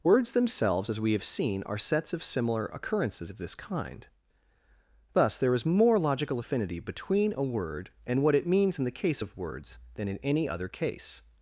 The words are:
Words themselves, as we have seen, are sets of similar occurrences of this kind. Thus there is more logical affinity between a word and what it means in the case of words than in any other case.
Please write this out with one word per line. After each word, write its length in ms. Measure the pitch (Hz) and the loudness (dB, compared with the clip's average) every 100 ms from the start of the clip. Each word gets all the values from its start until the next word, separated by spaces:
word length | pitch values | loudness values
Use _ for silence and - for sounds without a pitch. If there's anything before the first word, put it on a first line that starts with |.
Words 280 | 165 226 240 | 6 4 4
themselves, 580 | 240 247 - 107 90 101 | 2 2 2 2 2 0
as 100 | 107 | 0
we 140 | 110 | 2
have 100 | 107 | 2
seen, 380 | - - 143 98 | 0 -2 0 -2
are 140 | - 104 | -4 -6
sets 340 | - 151 - | 0 -2 -2
of 120 | 165 | -4
similar 420 | - 131 117 113 | -2 0 0 0
occurrences 640 | 104 - - 214 123 - 85 | -4 -6 -4 -2 -2 -4 -12
of 80 | 104 | -8
this 160 | 85 | -8
kind. 540 | - - 175 76 62 - _ _ _ _ _ _ _ _ _ _ | -8 -6 -6 -6 -10 -18 _ _ _ _ _ _ _ _ _ _
Thus 240 | 190 120 - | 2 4 4
there 160 | 127 | 2
is 120 | 123 | 2
more 340 | 160 185 233 220 | 2 4 6 4
logical 400 | 156 131 147 127 | 2 0 -2 -4
affinity 420 | - 131 95 85 | -2 -2 -2 -4
between 540 | 85 - - 196 208 190 | -8 -10 -2 0 2 0
a 80 | |
word 460 | 139 117 82 76 95 _ - | -2 -2 -4 -6 -10 _ -2
and 160 | 127 | 2
what 140 | 139 143 | 4 4
it 100 | 175 | 4
means 320 | 190 196 170 | 4 4 2
in 80 | 123 | -2
the 60 | |
case 300 | - 180 151 | 0 -2 -2
of 180 | 101 - | -6 -6
words 400 | 85 67 73 - - - | -8 -8 -12 -16 -16 -6
than 120 | 101 | -4
in 100 | 98 | -2
any 300 | 139 151 147 | 0 0 0
other 200 | 85 90 | -4 -6
case. 540 | - 151 - - - - _ | -4 -4 -4 -12 -12 -16 _